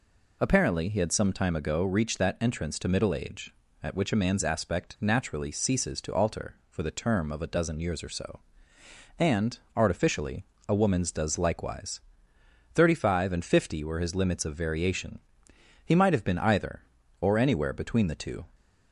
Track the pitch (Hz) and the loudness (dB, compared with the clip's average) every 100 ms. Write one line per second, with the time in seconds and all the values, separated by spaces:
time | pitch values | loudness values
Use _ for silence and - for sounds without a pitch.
0 | _ _ _ _ 127 196 156 85 87 107 | _ _ _ _ 2 4 4 2 0 0
1 | 82 - 98 - 92 80 76 78 95 98 | 0 2 0 2 0 0 0 0 2 0
2 | 113 - 95 - 113 - 78 - 90 92 | 0 0 -2 0 -4 -2 -6 -4 0 2
3 | 104 71 - - - _ _ _ - - | 2 0 -6 -12 -16 _ _ _ -8 -4
4 | 101 113 92 98 76 80 - 85 - - | 0 2 2 2 0 -2 -2 -4 -4 -4
5 | 107 117 - 76 73 - - 131 - 67 | 0 0 0 -6 -6 -4 -2 -2 -2 -6
6 | - - 107 - - - _ - 76 - | -4 0 0 -2 -12 -16 _ -6 -6 -4
7 | 117 107 76 73 78 87 85 78 85 80 | 0 0 -2 -6 -4 -4 -2 -4 -4 -4
8 | - - - - _ - - - - - | -8 -10 -12 -14 _ -20 -20 -20 -20 -20
9 | - - 175 104 110 - _ - 107 85 | -20 0 2 2 0 -4 _ 2 2 4
10 | 160 - 71 78 - _ - 101 107 90 | 0 0 -6 -8 -14 _ -2 2 4 2
11 | 87 - 78 - 87 80 64 - - - | 0 -2 -4 0 0 0 -8 -10 -12 -14
12 | - - _ _ _ _ _ - 170 165 | -16 -20 _ _ _ _ _ 4 4 4
13 | 107 90 95 87 - 170 - 78 76 82 | 2 2 2 -2 2 2 2 -6 -4 -2
14 | 87 92 92 85 82 76 82 80 90 90 | -2 0 0 0 -4 -2 -2 0 0 -2
15 | - - _ _ - - - - - 165 | -8 -14 _ _ -20 -20 -20 -20 2 4
16 | 190 139 - 87 107 98 - - _ _ | 4 2 0 0 4 2 0 -12 _ _
17 | _ _ 92 107 135 92 69 65 - 120 | _ _ 2 4 2 2 -2 -4 0 2
18 | 92 73 - 58 82 _ _ _ _ | 2 -2 -8 -10 -12 _ _ _ _